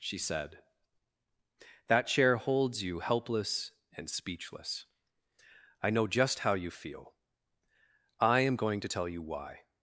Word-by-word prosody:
she - - -4
said. - - -4 1.2
"That 115 +2 +4
chair 125 -3 +6
holds 130 -2 0
you 90 -3 -5
helpless 115 -3 -1 0.2
and - - -10
speechless. 90 -3 -6 0.9
I 100 - +1
know 110 0 +3
just 130 +6 +3
how 100 - +2
you 90 -2 -5
feel. - - -14 1.1
I 120 +3 +6
am 130 0 +3
going 110 -2 -1
to - - -6
tell 90 -2 -3
you 85 -1 -8
why. 80 0 -10
110 Hz, 135 wpm, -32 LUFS, 95-125 Hz, 1.2 s, chair